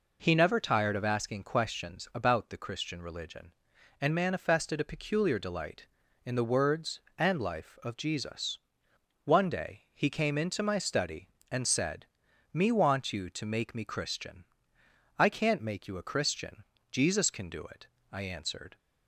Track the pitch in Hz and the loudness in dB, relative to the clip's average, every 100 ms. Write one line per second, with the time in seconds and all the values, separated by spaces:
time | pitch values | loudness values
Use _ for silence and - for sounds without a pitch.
0 | _ _ - 160 175 233 - 113 104 101 | _ _ 4 6 6 4 2 4 4 2
1 | 107 107 - 104 - 127 113 - 87 90 | 0 0 -2 -8 0 0 0 -4 -10 -12
2 | - 123 123 120 - 92 - 95 - 87 | -10 0 2 2 0 -10 -8 -6 -8 -8
3 | 85 82 87 - 85 _ _ _ - _ | -8 -8 -10 -12 -18 _ _ _ -20 _
4 | 143 165 180 185 - 165 - 151 - 160 | -2 0 0 0 2 2 2 -4 -4 -8
5 | - 214 202 110 95 87 78 - - _ | -2 2 2 2 -2 -4 -6 -10 -20 _
6 | _ _ - 123 117 127 139 160 160 - | _ _ -4 0 2 4 4 0 -4 -12
7 | _ - 170 175 95 80 - - 120 117 | _ 0 2 2 -2 -4 -10 -10 -10 -4
8 | 151 151 - - - - _ _ _ _ | -2 -2 -4 -6 -6 -6 _ _ _ _
9 | _ _ - 170 190 85 80 98 _ _ | _ _ 4 4 4 -2 -6 -10 _ _
10 | 143 - 151 147 175 - 208 208 - - | -2 2 0 0 -2 -2 0 0 0 0
11 | 87 80 - _ _ 127 120 - 82 - | 0 -6 -12 _ _ -4 0 0 0 -4
12 | - _ _ _ _ 147 208 226 151 135 | -14 _ _ _ _ 0 2 6 4 4
13 | - 107 90 - 107 110 117 117 104 - | 0 -4 -6 -6 -2 -2 -2 -6 -6 -6
14 | 85 - - 85 - _ _ _ _ _ | -4 -6 -8 -14 -20 _ _ _ _ _
15 | _ - 143 - 220 202 110 101 - 92 | _ 2 2 4 0 2 -2 -6 -6 -8
16 | - 139 147 - - - - _ _ - | -4 -2 -2 -4 -8 -14 -20 _ _ 2
17 | 151 202 - - 87 82 - - - _ | 4 4 0 -2 -8 -8 -10 -14 -20 _
18 | _ 95 98 85 - - - - _ _ | _ -8 -6 -6 -8 -8 -14 -20 _ _